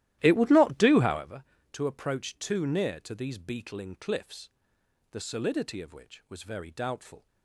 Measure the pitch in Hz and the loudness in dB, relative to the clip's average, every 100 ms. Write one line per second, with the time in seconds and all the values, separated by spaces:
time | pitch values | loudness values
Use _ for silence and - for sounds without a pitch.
0 | _ _ 151 170 233 302 277 143 240 285 | _ _ 4 6 6 6 6 6 6 6
1 | 117 76 73 123 _ _ _ - 143 131 | 4 0 -6 -16 _ _ _ -6 -6 -4
2 | 143 135 - - - 202 143 165 165 80 | -6 -6 -8 -12 -6 -2 -2 -2 -2 -6
3 | - 110 131 117 85 120 - 101 95 92 | -14 -10 -10 -10 -10 -10 -10 -12 -12 -10
4 | - 208 - - - _ _ _ _ _ | -6 -6 -6 -20 -20 _ _ _ _ _
5 | _ 107 - 95 139 277 - 98 80 73 | _ -14 -10 -6 -4 -4 -6 -10 -12 -18
6 | - - _ 95 92 107 85 80 123 123 | -20 -20 _ -16 -10 -10 -10 -8 -8 -8
7 | - - _ _ | -14 -20 _ _